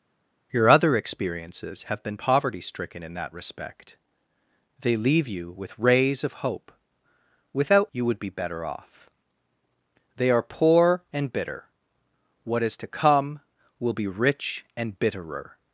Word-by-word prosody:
Your - - +4
other - - +8
experiences 85 -2 -4
have - - -6
been 105 0 -7
poverty 130 - +1
stricken 85 0 -9
in 85 +2 -12
that 90 - -7
respect. - - -7 0.8
They 120 -4 +1
leave 135 +5 +2
you 85 -3 -8
with 95 0 -12
rays 125 +3 +4
of - - -3
hope, - - -6 0.8
without 200 +9 +4
you 125 -1 -3
would 120 -1 -1
be 100 - -6
better 85 -3 -6
off. - - -12 1.1
They 125 0 +2
are 120 -2 +4
poor 170 +2 +4
and 145 -3 -4
bitter. - - -6 0.8
What 115 0 -1
is 110 -1 0
to - - -10
come 145 -1 +2 0.4
will 120 -1 -1
be 110 -3 -4
rich 125 +9 -1
and 115 -4 -5
bitterer. 90 -8 -4
120 Hz, 140 wpm, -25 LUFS, 95-140 Hz, 1.1 s, other